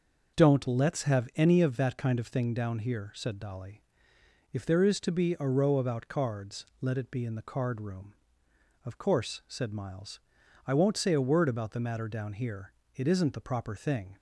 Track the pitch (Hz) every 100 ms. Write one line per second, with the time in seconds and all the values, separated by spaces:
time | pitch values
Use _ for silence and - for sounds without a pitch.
0 | _ _ _ - 156 139 135 123 147 -
1 | 143 135 120 - 160 175 165 120 131 -
2 | 131 120 117 135 120 117 117 117 113 117
3 | 101 - 123 101 104 95 95 101 _ _
4 | _ _ _ _ _ 127 - 165 202 196
5 | - 175 175 170 139 131 139 139 127 117
6 | - - 127 104 98 - - _ 131 131
7 | 120 127 120 110 - 143 123 110 104 95
8 | 101 _ _ _ _ _ _ _ 120 -
9 | - 156 - - _ - 117 104 98 95
10 | 101 - _ _ _ - - 139 196 -
11 | 202 151 127 160 160 120 110 120 117 113
12 | 113 110 104 101 123 98 95 _ _ -
13 | 131 185 156 - - 123 - 104 - 131
14 | 95 98